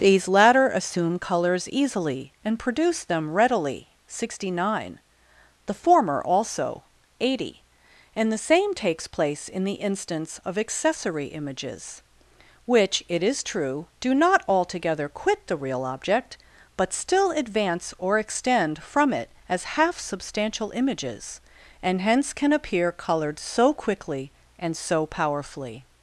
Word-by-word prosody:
These 195 -2 +6
latter 230 +8 +8
assume 180 -5 -1
colours 175 0 0
easily, 165 - -2
and 220 +1 -1
produce 310 +9 0
them 160 -3 -2
readily 200 - +1 0.2
(sixty 210 -5 -6
nine), 185 +5 -2 0.7
the - - -3
former 350 -1 +4
also - - -1 0.3
(eighty); 260 +2 -2 0.5
and 220 0 +1
the 220 - -3
same 375 +5 +5
takes 175 - -2
place 145 -1 -3
in 185 0 -5
the 200 +1 -3
instance 175 -5 -5
of 190 +1 -7
accessory 215 - -1
images, 145 -2 -9 0.6
which, 220 -5 +4
it 170 0 -1
is 245 +10 +1
true, 145 +3 -4
do 260 +1 +1
not 350 +6 +6
altogether 175 -5 0
quit 400 - -1
the 175 -6 -4
real 130 -1 -4
object, 135 - -2 0.4
but - - -1
still 380 +1 +2
advance 215 - -2
or 190 +4 +2
extend 215 -7 0
from 285 +5 +2
it - - -5 0.2
as 180 0 -3
half 320 +3 +3
substantial 210 +2 -4
images, 135 - -4 0.4
and 185 +1 0
hence 240 +8 +3
can 290 +1 +2
appear 175 - +1
coloured 160 -3 -2
so 250 - +3
quickly 150 - -5 0.3
and 165 -2 -4
so 160 -2 0
powerfully. 145 -6 -5
190 Hz, 135 wpm, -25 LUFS, 160-245 Hz, 0.7 s, latter